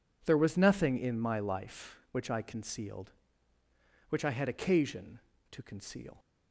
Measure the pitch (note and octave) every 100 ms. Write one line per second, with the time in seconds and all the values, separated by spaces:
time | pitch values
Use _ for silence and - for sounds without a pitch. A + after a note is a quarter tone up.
0 | _ _ - D#3 D#3 F3+ G3 G3 D3+ B2+
1 | B2 A#2 A2+ A2 G2+ F#2+ A2 - - -
2 | _ B2+ - A#2 G#2 A2+ - - G#2 G2+
3 | F#2+ _ _ _ _ _ _ _ _ _
4 | _ D3+ D3+ A#2+ C3 - - F3 C#3 F#2+
5 | F#2 A2+ _ _ _ - - G2+ - -
6 | A2 - _ _ _